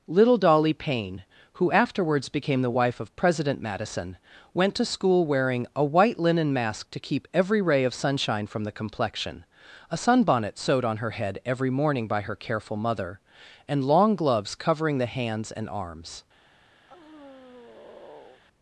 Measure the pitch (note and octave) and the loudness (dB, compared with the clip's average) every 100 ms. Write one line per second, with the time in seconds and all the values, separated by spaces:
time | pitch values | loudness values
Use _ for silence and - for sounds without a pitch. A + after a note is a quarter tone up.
0 | - E3+ A#3 B3 F3+ D#3 D#3 D3+ - B2 | 2 4 6 6 6 6 4 0 -2 -2
1 | F#2+ F#2 - _ _ - F3 E3+ A#3+ - | -4 -10 -14 _ _ -2 2 4 2 0
2 | E3 D3 - D3+ - C3 B2+ A#2+ B2 - | 0 0 -2 -6 -2 0 0 2 0 -2
3 | A2 - F3+ E3 C#3+ B2+ A2 F#2+ G#2+ - | -12 0 0 2 -2 -2 -6 -6 -6 -6
4 | F2+ F2+ _ - - E3+ F#3+ G3 A#3 - | -8 -12 _ -20 -8 0 0 0 -4 0
5 | F#3+ F3+ D#3+ C#3 C3 B2 B2 - D3 D#3+ | 2 4 4 2 2 -2 -4 -2 2 4
6 | A3 - E3+ E3+ D3+ C3+ A2+ G#2 - - | 4 4 2 2 2 0 -2 -4 -12 -14
7 | - C#3 - E3 F#3 A3 F3 C#3 B2+ - | -6 -6 -2 -2 2 2 2 2 2 0
8 | C#3+ C#3 - G#2+ G#2 A2+ G#2+ - G#2+ - | -2 -2 -2 -4 -4 -6 -6 -6 -10 -4
9 | A2 - F2+ C#2+ - _ - - - E3 | -4 -4 -10 -10 -20 _ -20 -20 -10 -2
10 | - B3+ F3 B2+ G#2 - - C3+ A#2+ G#2+ | 2 4 4 2 0 -6 0 0 0 -4
11 | A2+ G2+ G2+ G2 A#2+ B2+ C3 C3 D3+ C3+ | -6 -4 -6 -6 -6 -2 -2 0 0 -2
12 | G#2+ G#2+ G2+ G2+ - G#2+ - G#2+ A#2 A2+ | -2 -4 -4 -10 -6 -6 -4 -4 -4 -4
13 | F2+ G2 _ - - - - C#3+ C3 D#3 | -6 -12 _ -20 -20 -20 -4 -2 2 4
14 | G#3+ F#3+ D3+ A#2 G2+ - - D#3 D#3 C#3 | 4 2 2 0 -2 -6 -2 -2 -2 -2
15 | A#2+ C3 A#2 A2 A2 - G#2+ G2 F2 D#2+ | -4 -4 -4 -6 -8 -10 -8 -8 -10 -14
16 | E2 - _ _ _ _ _ _ _ D#4 | -18 -20 _ _ _ _ _ _ _ -20
17 | D#4 D4+ C#4 C4+ B3+ B3 A#3 A3 A3+ A3+ | -20 -20 -20 -20 -20 -20 -20 -20 -20 -20
18 | - D3+ B2 B2+ _ _ | -20 -20 -20 -20 _ _